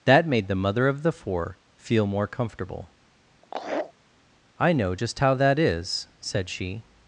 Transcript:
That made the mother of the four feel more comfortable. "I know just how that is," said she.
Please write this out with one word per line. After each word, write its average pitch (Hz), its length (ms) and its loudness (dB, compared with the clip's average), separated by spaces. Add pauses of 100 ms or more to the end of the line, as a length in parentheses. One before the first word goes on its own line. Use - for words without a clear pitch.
That 156 220 8
made 113 200 0
the 98 80 -2
mother 101 320 2
of 139 160 -2
the 165 80 2
four 92 460 -6 (200)
feel 110 300 0
more 101 180 -2
comfortable. 92 640 -8 (1700)
"I 160 140 2
know 95 240 2
just 113 260 -6
how 135 160 4
that 135 240 2
is," 90 480 -2 (140)
said 95 260 -4
she. 98 360 -10 (240)